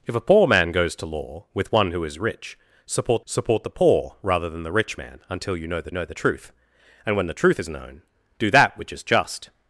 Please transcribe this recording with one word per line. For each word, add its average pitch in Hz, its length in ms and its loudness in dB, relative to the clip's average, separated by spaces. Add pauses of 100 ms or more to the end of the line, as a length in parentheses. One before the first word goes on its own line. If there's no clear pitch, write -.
If 117 80 -8
a 117 60 0
poor 196 260 6
man 90 240 4
goes 85 240 0
to - 100 -12
law 76 480 -10
with - 180 -4
one 101 200 4
who 87 120 -4
is 76 140 -8
rich, - 400 -8 (300)
support - 380 -2
support - 380 -2
the - 60 -10
poor 87 540 2
rather 87 260 0
than 82 140 -10
the 82 80 -8
rich 104 280 -2
man 64 220 -16 (100)
until 92 280 -6
you 80 100 -8
know 85 140 -4
the - 100 -12
know 90 140 -4
the - 100 -12
truth, - 400 -4 (520)
and 104 120 0
when 92 100 0
the 80 60 -6
truth - 260 2
is 82 100 -8
known, 67 340 -14 (340)
do 104 140 0
that 131 260 4
which - 160 -14
is 85 100 -16
just. - 480 -2 (180)